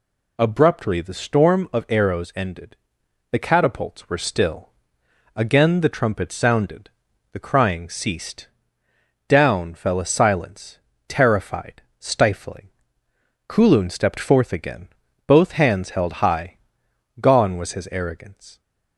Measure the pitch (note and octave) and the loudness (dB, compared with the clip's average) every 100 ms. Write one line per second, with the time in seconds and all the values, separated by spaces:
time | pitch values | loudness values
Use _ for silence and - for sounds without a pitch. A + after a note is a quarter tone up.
0 | _ _ _ - A#2 G#2+ D#3 - - F2 | _ _ _ -4 -2 4 2 2 -4 -4
1 | F2 F2+ - C#3+ D#3+ F#3+ F3 A#2+ - A2 | -6 -14 -2 2 4 2 -2 -6 -2 0
2 | G2+ F2 F2 - F#2+ E2 D#2 _ _ _ | 2 0 -6 -8 -8 -10 -18 _ _ _
3 | _ _ _ A#2 - E3+ D#3 - E2+ - | _ _ _ -6 2 2 2 -4 -12 -12
4 | _ E2+ - - F2+ D#2 - _ _ _ | _ -8 -6 -2 -2 -2 -18 _ _ _
5 | _ _ _ - A2+ C#3 D#3+ F3 D3+ - | _ _ _ -6 0 4 4 2 -2 -2
6 | A#2 G#2 F2 - B2 A2+ G2 - - _ | -4 -4 -8 -2 0 0 -2 -10 -20 _
7 | _ _ _ G2+ - C#3 A2+ E2+ E2+ - | _ _ _ -16 -2 2 2 -2 -10 -8
8 | A2+ E2 - - - _ _ _ _ _ | -6 -8 -12 -18 -20 _ _ _ _ _
9 | _ _ _ C#3+ D3 F#2+ E2+ F2 - F#2 | _ _ _ 4 4 0 -6 -6 -4 -4
10 | F2 - A2+ F#2 - - - _ _ _ | -4 0 2 0 -6 -20 -20 _ _ _
11 | _ - B2+ G2+ - F2 - _ _ _ | _ 0 2 2 -4 -12 -12 _ _ _
12 | - - A#2 G2 - E2 G2 _ _ _ | -14 0 0 0 -12 -18 _ _ _ _
13 | _ _ _ _ - - A3+ B2+ F#2 - | _ _ _ _ -4 2 4 4 2 -4
14 | G2+ - - C3+ B2 E2+ C#2 A#1 F2+ _ | -4 -4 2 2 2 -6 -10 -14 -20 _
15 | _ _ - D3 F3+ - C#3 G2 F#2 - | _ _ 4 4 4 0 0 0 -4 -4
16 | F2 D#2+ F#2+ E2 E2 _ _ _ _ _ | -4 0 0 0 -6 _ _ _ _ _
17 | _ - C3+ C3 G2+ F2+ E2+ - F2 F#2 | _ 0 4 4 2 -4 -8 -10 -10 -8
18 | F2 E2 - - - _ _ _ _ | -8 -10 -18 -20 -20 _ _ _ _